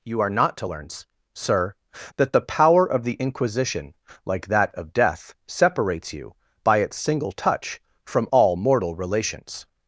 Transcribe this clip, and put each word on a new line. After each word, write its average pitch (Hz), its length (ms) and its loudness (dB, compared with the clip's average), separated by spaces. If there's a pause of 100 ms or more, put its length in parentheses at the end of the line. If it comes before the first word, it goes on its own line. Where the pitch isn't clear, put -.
'You 113 160 -4
are 101 100 2
not 117 280 0
to - 100 -6
learn, 78 240 -10 (440)
Sir, 95 420 -2 (420)
that 135 160 0
the 120 80 6
power 170 440 4
of 123 180 -2
the 120 120 -4
Inquisition, 120 800 -4 (300)
like 92 220 -4
that 101 280 2
of 82 180 -12
death, 113 420 0 (120)
separates 110 640 0
you, 64 220 -14 (280)
by 107 160 6
its - 180 -2
single 123 360 -2
touch, - 480 -4 (240)
from 117 260 -2
all 101 260 4
mortal 98 380 0
relations. 92 720 -6 (220)